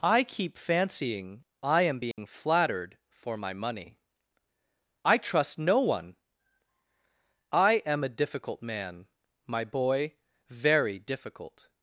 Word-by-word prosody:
I 235 +4 +6
keep 205 -8 -6
fancying 130 - -1 0.2
I 160 +6 +4
am 150 -7 +1
being 120 -4 -7
flattered 150 - 0
for 115 -2 -8
my 95 -3 -6
money. 100 -3 -7 1.0
I - - +7
trust - - +1
no 185 +11 +4
one! - - -1 1.4
I 210 +4 +5
am 145 -2 0
a 130 -3 -7
difficult 145 -2 -4
man, 95 -5 -7 0.4
my 115 -1 -3
boy, 135 +6 0 0.3
very 125 -4 +3
difficult!" 135 +8 -10
130 Hz, 115 wpm, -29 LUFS, 105-160 Hz, 1.4 s, I